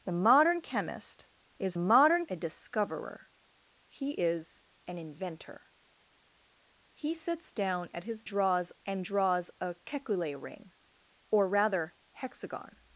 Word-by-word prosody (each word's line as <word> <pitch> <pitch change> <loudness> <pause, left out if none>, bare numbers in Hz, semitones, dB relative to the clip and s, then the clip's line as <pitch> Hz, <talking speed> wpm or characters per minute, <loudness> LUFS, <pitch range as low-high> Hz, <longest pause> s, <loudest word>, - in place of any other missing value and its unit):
The 185 - -5
modern 275 - +6
chemist - - -4 0.3
is 190 -2 -1
modern 280 - +6
a - - -3
discoverer, 175 +5 -3 0.5
he 280 0 -5
is 170 - -1 0.2
an 180 -1 -6
inventor. 160 +1 -10 1.2
He 310 +2 -3
sits 335 +1 -2
down 185 -4 -2
at 175 - -7
his 225 0 -4
draws 190 -3 +1
and 195 -2 -3
draws 185 -2 +1
a 180 -1 -3
"Kekule 175 - -4
ring" 195 -6 -12 0.6
or 200 -3 +5
rather 195 -5 +2
hexagon. 260 - -9
195 Hz, 115 wpm, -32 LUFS, 175-240 Hz, 1.2 s, modern